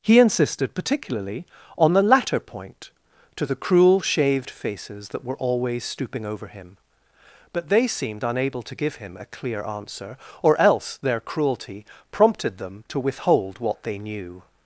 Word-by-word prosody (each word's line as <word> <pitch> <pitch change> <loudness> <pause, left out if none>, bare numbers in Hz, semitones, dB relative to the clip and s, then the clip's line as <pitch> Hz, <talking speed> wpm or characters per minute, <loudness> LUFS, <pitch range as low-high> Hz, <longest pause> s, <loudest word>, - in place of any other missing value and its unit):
He 225 +3 +8
insisted 160 - +4
particularly 130 - -4 0.3
on 160 0 +5
the 195 - +6
latter 250 +6 +4
point - - -15 0.5
to - - -2
the - - -3
cruel 185 +1 +5
shaved 140 -6 +1
faces 105 0 -9
that - - -8
were 130 +2 -6
always 125 -1 -2
stooping 130 -4 -6
over 105 0 -8
him, 95 -2 -18 0.8
but 170 -3 -5
they 225 +5 +5
seemed 110 - -5
unable 125 +1 -2
to - - -12
give 150 -1 -3
him 100 -7 -14
a - - -12
clear 115 -5 -7
answer 105 -1 -9 0.2
or - - +5
else - - +4
their 125 -4 0
cruelty 115 -6 -4 0.3
prompted 210 - +3
them 95 +4 -11
to 140 - -4
withhold 130 -8 0
what - - -4
they 100 - -5
knew. 100 -4 -10
125 Hz, 160 wpm, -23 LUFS, 105-160 Hz, 0.8 s, He